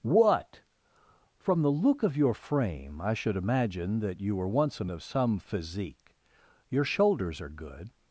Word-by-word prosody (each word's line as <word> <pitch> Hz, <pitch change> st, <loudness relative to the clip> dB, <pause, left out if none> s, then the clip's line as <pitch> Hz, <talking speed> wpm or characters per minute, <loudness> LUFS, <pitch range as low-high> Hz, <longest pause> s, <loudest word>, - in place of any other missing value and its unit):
"What!" 220 Hz, 0 st, +4 dB, 0.8 s
"From 185 Hz, -4 st, +1 dB
the 145 Hz, -, +4 dB
look 260 Hz, -, +3 dB
of 195 Hz, -10 st, +1 dB
your 140 Hz, -5 st, +4 dB
frame 80 Hz, -, -3 dB
I 105 Hz, +5 st, -1 dB
should 110 Hz, -2 st, -2 dB
imagine 100 Hz, -2 st, -1 dB
that 100 Hz, -4 st, -4 dB
you 100 Hz, +1 st, -2 dB
were 95 Hz, -1 st, -2 dB
once 140 Hz, +5 st, +1 dB
a 90 Hz, -3 st, -4 dB
of 85 Hz, -3 st, -8 dB
some 120 Hz, -6 st, 0 dB
physique. 90 Hz, -, -8 dB, 0.5 s
Your 140 Hz, +3 st, +1 dB
shoulders 145 Hz, -, +2 dB
are -, -, -9 dB
good. 75 Hz, -2 st, -14 dB
105 Hz, 165 wpm, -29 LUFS, 90-145 Hz, 0.8 s, What